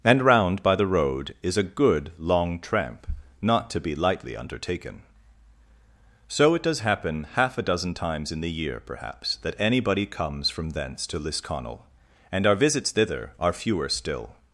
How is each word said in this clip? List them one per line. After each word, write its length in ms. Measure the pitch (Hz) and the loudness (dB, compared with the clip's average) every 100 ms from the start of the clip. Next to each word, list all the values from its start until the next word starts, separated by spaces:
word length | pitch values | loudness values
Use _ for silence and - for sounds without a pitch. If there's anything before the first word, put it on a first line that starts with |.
And 200 | 113 131 | 6 6
round 400 | 131 117 92 95 | 6 6 6 2
by 120 | 95 | 2
the 120 | 92 98 | 4 4
road 480 | 92 69 67 69 - | 4 2 0 -8 -6
is 140 | 87 101 | -2 0
a 60 | |
good 480 | 92 - 139 78 73 82 | -2 2 4 4 -2 -8
long 420 | 80 90 87 87 | 2 2 2 -4
tramp, 460 | - 107 65 57 - - - - | -2 -2 -2 -8 -10 -10 -12 -4
not 280 | 104 117 - | 0 0 0
to 80 | 85 | -6
be 160 | 85 | -4
lightly 400 | 73 90 95 - | 0 0 0 -6
undertaken. 680 | 55 64 - - 90 58 50 - _ _ _ _ _ _ _ _ _ _ _ _ | -10 -10 -10 -6 -6 -8 -16 -20 _ _ _ _ _ _ _ _ _ _ _ _
So 280 | - 147 | 4 4
it 80 | 165 | 4
does 160 | 160 143 | 0 -2
happen 480 | 110 101 87 78 73 | 0 0 -2 -4 -4
half 240 | - 127 - | 0 0 0
a 40 | |
dozen 320 | 98 87 90 | -2 -2 -2
times 380 | 82 85 78 76 | -4 -4 -4 -6
in 80 | 78 | -4
the 120 | 85 | -4
year, 280 | 80 76 60 | -4 -4 -6
perhaps, 560 | - 60 55 - - - | -10 -12 -10 -8 -8 -4
that 180 | 80 - | -6 -2
anybody 460 | 107 127 101 98 101 | 2 2 2 0 0
comes 440 | - 80 71 71 | -4 -4 -2 -6
from 200 | - 80 | -4 -6
thence 360 | 76 67 67 - | -6 -8 -8 -8
to 120 | 82 | -6
Lisconnel, 600 | 76 - - 76 58 60 - _ _ _ _ | -4 -6 -6 -8 -6 -12 -18 _ _ _ _
and 140 | 95 104 | 2 4
our 100 | 101 | 4
visits 360 | 151 139 - | 4 2 -2
thither 400 | - 110 67 57 - | 0 0 0 -8 -2
are 120 | 87 | -2
fewer 380 | - 113 92 69 | 0 -2 -2 -2
still. 460 | - - 67 57 - _ | -4 -4 -6 -8 -18 _